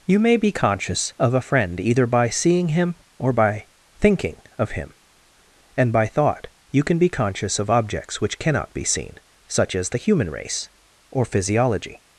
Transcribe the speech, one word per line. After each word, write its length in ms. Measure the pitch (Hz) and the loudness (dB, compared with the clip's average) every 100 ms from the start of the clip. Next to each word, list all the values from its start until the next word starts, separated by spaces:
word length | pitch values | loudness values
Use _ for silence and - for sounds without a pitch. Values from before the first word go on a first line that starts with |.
You 140 | - 196 | 2 2
may 180 | 226 233 | 4 4
be 140 | 214 | 2
conscious 600 | - 107 101 - 90 - - | 2 0 0 -4 -4 -6 -2
of 140 | 120 | 0
a 80 | 127 | 2
friend 380 | - 139 92 90 | 2 0 0 -2
either 280 | 104 120 120 | 0 2 2
by 220 | 123 120 | 2 0
seeing 400 | - 170 175 180 | 0 0 2 0
him 260 | 156 175 170 _ _ | 0 0 -4 _ _
or 160 | 123 | -2
by 340 | 117 107 104 - _ _ _ | 2 2 0 -12 _ _ _
"thinking" 420 | 208 190 85 - - - | 2 2 -2 -8 -18 -4
of 140 | 107 | -4
him; 220 | - 71 _ _ _ _ _ _ _ _ - | -4 -10 _ _ _ _ _ _ _ _ -2
and 160 | 123 | 2
by 140 | 113 107 | 2 0
"thought" 400 | - 143 - - _ _ | 0 0 -2 -12 _ _
you 140 | 131 | -2
can 140 | 151 165 | 0 2
be 100 | 175 | 2
conscious 500 | - 104 98 101 - | 2 -4 -2 -4 -4
of 120 | 101 | 0
objects 500 | 117 107 87 - - | 0 0 -8 -8 -6
which 180 | 107 - | -4 -2
cannot 360 | - 131 - | -2 -2 -4
be 100 | - | -8
seen, 360 | - - - - _ _ _ | -4 -4 -6 -18 _ _ _
such 280 | - 104 92 | -2 0 -2
as 140 | 90 | -4
the 80 | 120 | -2
human 320 | - 196 90 | 0 0 0
race, 400 | 62 - - - _ _ _ _ | -6 -8 -10 -10 _ _ _ _
or 140 | 135 | -4
physiology. 760 | 117 101 92 107 127 92 - - _ | 0 0 0 0 2 -2 -6 -18 _